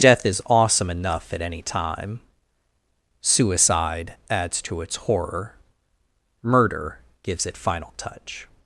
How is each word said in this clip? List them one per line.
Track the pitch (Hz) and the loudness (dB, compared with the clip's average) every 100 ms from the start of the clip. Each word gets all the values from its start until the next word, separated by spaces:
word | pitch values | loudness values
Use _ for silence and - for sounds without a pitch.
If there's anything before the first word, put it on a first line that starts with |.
Death | 131 120 | 8 6
is | 107 92 - | 2 -2 2
awesome | 117 113 - 90 | 4 4 2 0
enough | 87 92 82 - | -2 -2 -4 -6
at | 85 | -6
any | 85 85 | -6 -8
time; | - 95 82 80 92 117 _ _ _ _ _ _ _ _ _ _ | -6 -4 -4 -6 -8 -12 _ _ _ _ _ _ _ _ _ _
suicide | - - 113 90 - 85 82 82 85 - _ | 0 2 2 4 4 4 0 -4 -8 -14 _
adds | 101 87 - | -4 -2 -6
to | - 85 | -6 -8
its | 82 | -6
horror; | - - 98 80 87 107 _ _ _ _ _ _ _ _ _ | -8 -2 0 0 -6 -8 _ _ _ _ _ _ _ _ _
murder | 117 127 110 78 78 - _ _ | 2 4 4 0 -8 -12 _ _
gives | - 85 | -8 -4
it | - | -6
final | - - 85 78 - | -4 -4 -4 -8 -14
touch. | - - - - - _ | -14 -14 -16 -16 -18 _